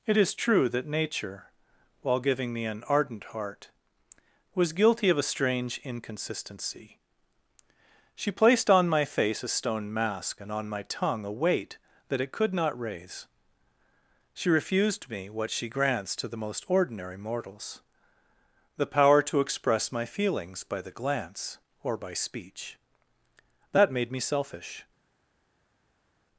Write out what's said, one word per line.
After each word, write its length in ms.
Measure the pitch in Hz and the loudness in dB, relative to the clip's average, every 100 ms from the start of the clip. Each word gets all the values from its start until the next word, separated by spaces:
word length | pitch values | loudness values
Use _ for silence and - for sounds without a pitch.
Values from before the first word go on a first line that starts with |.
| - | 4
It 100 | 214 | 4
is 160 | 190 | 4
true 340 | - - 202 127 | 0 4 4 4
that 180 | 120 147 | 0 -2
nature, 580 | 156 156 - 98 98 - _ _ _ _ _ | -2 -2 -4 -6 -8 -16 _ _ _ _ _
while 180 | 139 127 | 0 2
giving 320 | 131 127 123 | 2 0 -2
me 140 | 117 | -4
an 180 | 113 107 - | -4 -6 0
ardent 380 | 143 139 110 | 2 2 -6
heart, 440 | - 113 101 104 - _ _ _ _ - _ _ _ | -10 -8 -8 -10 -20 _ _ _ _ -20 _ _ _
was 180 | 185 175 | 0 0
guilty 360 | 165 214 226 196 | 4 4 6 2
of 80 | 147 | 2
a 40 | |
strange 560 | 135 - 131 127 123 - | 0 0 0 2 -2 -6
inconsistency; 1160 | 135 120 - 107 - 107 - 101 - - 110 _ _ _ _ _ _ _ _ _ _ _ _ | -8 -8 -8 -10 -8 -8 -10 -10 -10 -10 -18 _ _ _ _ _ _ _ _ _ _ _ _
she 160 | - 214 | -6 -4
placed 380 | - 220 247 - | 6 6 8 8
on 200 | 190 175 | 6 6
my 160 | 156 | 2
face 380 | 143 - 107 110 | 2 2 2 0
a 40 | 123 | -4
stone 460 | - 123 110 104 | -2 -2 -2 -4
mask 480 | 110 113 98 - - | -2 -2 -2 -8 -10
and 140 | 101 | -6
on 160 | 107 107 | -6 -4
my 140 | 104 | -8
tongue 420 | 101 - 170 113 | -8 -4 -2 -2
a 60 | 101 | -4
weight 480 | 107 165 139 95 - _ _ _ | 0 0 0 -2 -16 _ _ _
that 140 | 127 | -4
it 100 | 135 | -4
could 220 | - 214 | -2 -2
not 260 | 180 160 120 | 0 -2 -2
raise; 480 | 117 90 90 - - _ _ _ _ _ _ _ _ _ _ | -6 -8 -10 -16 -16 _ _ _ _ _ _ _ _ _ _
she 160 | - 185 | -4 2
refused 600 | 160 - 190 214 - - | 2 4 2 2 0 -8
me 200 | 104 95 | -8 -6
what 220 | 110 110 | -4 -4
she 160 | - 117 | -4 -6
grants 480 | 123 139 117 98 | -2 0 0 -4
to 140 | - 110 | -6 -6
the 80 | 113 | -6
most 260 | 107 104 - | -6 -8 0
ordinary 480 | 185 165 107 92 95 | 2 2 -4 -10 -8
mortals, 640 | 104 117 98 104 - - _ _ _ _ _ _ _ _ _ - | -6 -6 -6 -14 -16 -16 _ _ _ _ _ _ _ _ _ -6
the 100 | 143 | 0
power 340 | 143 143 147 | 6 8 8
to 180 | 143 147 | 6 0
express 500 | 135 - - 113 - | 0 -2 0 0 0
my 140 | 123 | -4
feelings 580 | 120 - 202 131 87 92 | -6 -2 0 0 -6 -12
by 180 | - 98 | -6 -6
the 100 | 92 | -6
glance 680 | 95 131 139 85 98 - - _ _ | -6 -2 -2 -6 -12 -12 -14 _ _
or 140 | 135 113 | -4 -4
by 160 | 92 | -6
speech. 680 | 90 - 117 92 - - - _ _ _ _ _ _ _ _ _ | -8 -6 -8 -12 -14 -16 -16 _ _ _ _ _ _ _ _ _
That 180 | 185 190 | 4 4
made 220 | 127 117 | 4 -2
me 80 | 131 | -4
selfish. 640 | - 143 139 87 - - - _ _ _ _ _ _ _ _ _ _ _ _ _ _ | -2 -2 -2 -10 -14 -16 -18 _ _ _ _ _ _ _ _ _ _ _ _ _ _